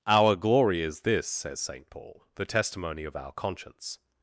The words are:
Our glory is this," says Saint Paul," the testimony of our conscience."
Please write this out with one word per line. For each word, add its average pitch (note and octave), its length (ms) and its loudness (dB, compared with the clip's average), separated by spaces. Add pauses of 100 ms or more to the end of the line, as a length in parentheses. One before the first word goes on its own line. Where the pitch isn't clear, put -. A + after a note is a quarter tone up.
Our G#2+ 280 8
glory G#2 460 4
is D#2 200 -6
this," G#2+ 260 0
says - 320 -8
Saint C2 320 -10
Paul," - 340 -18 (120)
the G2 100 -4
testimony E2+ 580 -4
of D2+ 140 -10
our C#2 160 -10
conscience." - 680 -10 (240)